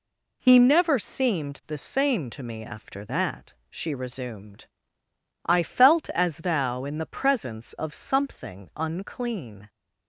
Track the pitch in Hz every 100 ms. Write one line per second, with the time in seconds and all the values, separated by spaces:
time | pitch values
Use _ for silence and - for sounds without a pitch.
0 | _ _ _ _ - 247 247 311 339 262
1 | - - 262 185 143 143 - 151 - 269
2 | 285 226 127 - 120 113 110 110 - 101
3 | 104 143 175 - - _ _ - 165 135
4 | 127 - 127 107 104 95 - _ _ _
5 | _ _ _ _ - 175 165 - 262 330
6 | - - 175 156 180 156 127 127 139 151
7 | 160 - 269 269 127 110 - - 151 -
8 | - 269 277 - 110 92 92 - 160 170
9 | 196 - 240 220 123 101 101 _ _ _